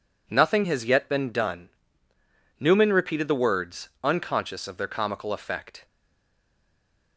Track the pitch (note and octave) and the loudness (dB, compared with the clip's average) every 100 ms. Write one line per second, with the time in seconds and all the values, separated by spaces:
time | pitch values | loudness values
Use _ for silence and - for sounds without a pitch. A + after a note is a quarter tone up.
0 | _ _ _ B2 D#3 G#3+ F#3+ C#3 A2+ C3+ | _ _ _ 4 4 4 0 -2 2 2
1 | - C#3 C3 A2 G#2+ F2 F2+ _ _ _ | 2 -4 -2 -2 -2 -6 -14 _ _ _
2 | _ _ _ _ _ _ D3 G3 G#3+ F#3+ | _ _ _ _ _ _ 2 4 6 4
3 | F3+ D#3 C#3+ C#3 A#2+ F#2+ F2 - - _ | 0 -4 -2 0 2 0 -4 -12 -18 _
4 | C#3 E3+ - B2+ G2 F#2+ - F#2 G2 - | -2 -2 -2 -4 -4 -10 -12 -8 -6 -4
5 | G#2 G2 G#2 G2 - F2+ - - _ _ | -4 -4 -6 -8 -6 -8 -10 -20 _ _
6 | _ _ _ _ _ _ _ _ _ _ | _ _ _ _ _ _ _ _ _ _
7 | _ | _